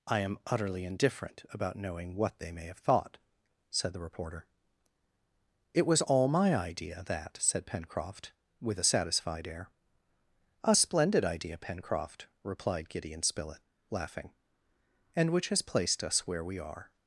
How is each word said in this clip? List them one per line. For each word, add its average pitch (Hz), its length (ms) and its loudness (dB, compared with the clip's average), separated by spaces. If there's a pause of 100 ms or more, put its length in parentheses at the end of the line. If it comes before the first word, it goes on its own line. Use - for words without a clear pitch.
"I 113 120 4
am 98 280 0
utterly 95 380 -2
indifferent - 640 0
about 101 240 -2
knowing 90 400 -6
what 104 240 0
they 85 120 -8
may 82 140 -10
have 85 140 -12
thought," - 400 2 (500)
said - 240 -2
the 92 60 -8
reporter. 82 460 -8 (1300)
"It 165 120 4
was 156 160 4
all 131 260 6
my 180 280 4
idea, 87 500 -4
that!" 80 340 -4
said - 280 0
Pencroft, - 680 -6 (260)
with 107 200 -2
a 90 40 0
satisfied 82 640 0
air. 82 220 -10 (960)
"A 214 120 6
splendid 185 520 6
idea, 85 340 -2
Pencroft!" - 680 -4 (140)
replied 92 460 -4
Gideon 80 340 -6
Spilett, 78 380 -4 (300)
laughing, 80 420 -6 (840)
"and 165 140 4
which 175 180 0
has 196 140 0
placed - 420 0
us - 220 0
where 85 180 -4
we 92 140 -6
are." 78 340 -10 (140)